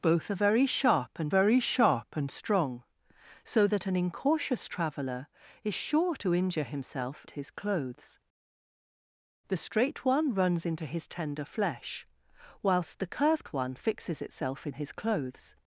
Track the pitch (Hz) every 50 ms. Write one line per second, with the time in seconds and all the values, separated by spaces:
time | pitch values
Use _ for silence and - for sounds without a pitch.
0 | - 170 170 165 - - 202 180 208 202 214 240 269 254 - - - 254 185 139
1 | 120 - _ - 160 151 190 190 196 208 233 254 - - - - 240 175 127 117
2 | - _ - 156 143 135 - - - - 208 190 156 131 123 123 - _ _ _
3 | _ _ - _ - - - - _ - - 226 208 196 208 196 - 196 185 180
4 | 175 180 - - - 269 320 302 - - 254 - - - - - 170 156 - -
5 | 135 131 127 127 139 _ _ _ - - - - _ 214 185 - - - - 311
6 | 349 359 302 - - 185 170 175 185 185 175 160 143 107 139 143 135 - - 139
7 | 123 127 147 - - - - 147 135 - _ - - 208 202 170 135 127 123 -
8 | - - - _ _ _ _ _ _ _ _ _ _ _ _ _ _ _ _ _
9 | _ _ _ _ _ _ _ _ _ _ 196 - - - - 214 247 277 302 -
10 | - 262 254 294 320 285 208 190 185 180 175 165 - 170 165 156 160 123 143 170
11 | - - - - 165 147 147 147 143 - - - 208 170 127 - - - - -
12 | - _ _ _ _ _ - - - - - - - 196 185 180 165 - - _
13 | 180 170 - - 277 311 320 - - - - 139 127 127 131 - - - - -
14 | - - 160 - 151 - - - - 131 135 - - 151 135 139 147 - - -
15 | - 226 220 170 135 127 - - - - - _ _ _